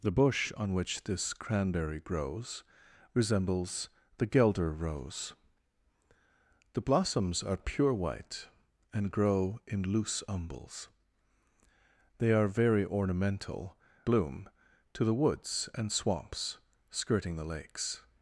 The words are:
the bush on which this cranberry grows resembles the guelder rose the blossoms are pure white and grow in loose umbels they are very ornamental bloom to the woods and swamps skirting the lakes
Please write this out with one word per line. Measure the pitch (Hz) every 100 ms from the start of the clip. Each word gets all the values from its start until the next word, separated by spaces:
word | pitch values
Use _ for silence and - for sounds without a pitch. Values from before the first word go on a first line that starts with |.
the | 107
bush | 92 139 - - -
on | 104
which | 92 90 -
this | - 92 -
cranberry | - - 104 98 87 78 78
grows | - 85 69 87 123 - _ _ - - _
resembles | 123 107 104 95 92 90 - - _ _ -
the |
guelder | 110 139 110 98 82
rose | 78 82 73 65 - - - _ _ _ _ _ _ _ _ _ _ _ _ _
the | -
blossoms | 120 143 190 - 92 85
are | 98 95
pure | - - 143
white | 113 85 55 - - - _ _ _ _
and | 110 101
grow | - 104 98 95 110 -
in | 101
loose | 92 110 104 - -
umbels | 95 85 64 - - - _ _ _ _ _ _ _ _ _ _ _ _ _
they | 113
are | 110 104
very | 101 117 107
ornamental | 90 101 95 90 98 98 - - 90 _ _ _
bloom | - 117 76 65 95 _ _ _ _
to | -
the | 113
woods | 117 147 73 - - -
and | - 107
swamps | - 117 87 - - - - _ _ _
skirting | - - 107 87 82
the |
lakes | 78 80 - - - - _ _